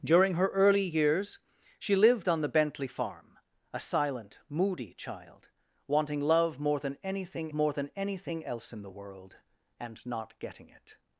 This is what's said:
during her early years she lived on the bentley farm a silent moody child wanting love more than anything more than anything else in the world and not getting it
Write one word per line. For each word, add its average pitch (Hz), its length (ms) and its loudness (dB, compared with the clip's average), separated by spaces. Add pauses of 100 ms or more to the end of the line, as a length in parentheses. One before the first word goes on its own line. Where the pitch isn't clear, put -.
during 180 300 4
her 180 140 2
early 196 360 4
years 160 560 0 (380)
she - 180 2
lived 214 320 6
on 165 140 0
the 147 80 0
bentley 147 380 0
farm 95 500 -6 (360)
a 123 60 -6
silent 139 600 -2 (100)
moody 147 460 -2
child 92 540 -12 (380)
wanting 147 340 0
love 160 380 2
more 147 200 0
than 139 240 -6
anything 180 500 -6
more 151 200 2
than 143 240 -4
anything 185 480 -6
else 123 280 -6
in 110 100 -10
the 101 80 -10
world 98 480 -14 (420)
and 113 260 -10
not 113 340 -6
getting 101 300 -10
it - 280 -20 (240)